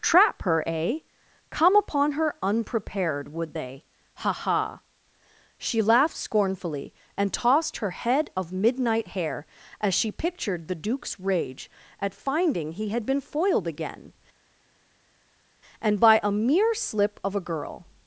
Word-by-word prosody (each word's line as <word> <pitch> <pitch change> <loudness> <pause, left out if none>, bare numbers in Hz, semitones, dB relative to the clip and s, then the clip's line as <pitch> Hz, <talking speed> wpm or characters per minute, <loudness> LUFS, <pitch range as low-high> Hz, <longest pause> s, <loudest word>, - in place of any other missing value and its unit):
Trap 380 +5 +5
her, 165 -4 +2
eh? 165 - -1 0.5
Come 360 +5 +5
upon 295 -8 +3
her 310 +1 0
unprepared, 195 - -2
would 165 -1 -5
they? 135 +3 -7 0.3
Ha! - - 0
ha! - - -1 0.8
She 225 - -1
laughed 235 +8 +4
scornfully 190 -8 -2 0.2
and 200 -1 0
tossed 275 +7 +2
her 205 -4 -2
head 260 - 0
of 185 -2 -3
midnight 225 +1 +1
hair 165 -5 -4 0.3
as 200 -3 +1
she 220 +3 +2
pictured 205 - -4
the 185 - -2
duke's 235 - -4
rage 185 -9 -2 0.3
at 200 -1 -3
finding 275 - -1
he 210 +4 -4
had 230 0 -2
been 275 +1 +1
foiled 330 +8 0
again, - - -7 1.7
and 210 -2 +2
by 220 -1 +8
a 205 - +2
mere 300 - +3
slip 215 - -1
of 195 +1 -2
a 200 - 0
girl! 165 -3 -7
210 Hz, 140 wpm, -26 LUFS, 185-270 Hz, 1.7 s, by